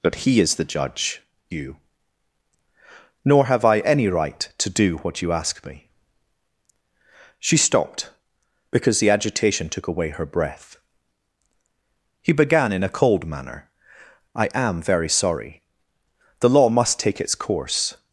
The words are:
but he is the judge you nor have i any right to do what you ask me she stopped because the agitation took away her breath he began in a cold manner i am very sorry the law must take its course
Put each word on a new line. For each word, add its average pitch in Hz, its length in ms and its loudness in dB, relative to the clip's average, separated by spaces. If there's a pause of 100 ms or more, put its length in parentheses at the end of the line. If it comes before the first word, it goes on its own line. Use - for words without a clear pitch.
but 85 140 0
he 131 240 2
is 85 160 2
the 80 100 -4
judge - 560 -6 (280)
you 71 280 -12 (1500)
nor 139 220 6
have 120 180 2
i 107 160 6
any 135 260 2
right 80 420 -2 (100)
to - 120 -4
do 90 280 2
what - 240 -6
you 85 100 -2
ask - 340 -6
me 69 220 -18 (1500)
she - 160 0
stopped - 540 0 (600)
because 120 280 0
the 104 100 4
agitation 104 600 0
took - 180 -8
away 82 220 -4
her 78 160 -6
breath - 520 -6 (1400)
he 170 120 0
began 143 380 2
in 92 120 -2
a 95 120 -6
cold 101 300 2
manner 67 440 -12 (640)
i 113 180 0
am 101 280 -2
very 85 280 -2
sorry 78 520 -4 (760)
the 123 100 4
law 135 180 6
must 117 320 0
take - 220 -2
its - 140 -4
course - 600 -4 (160)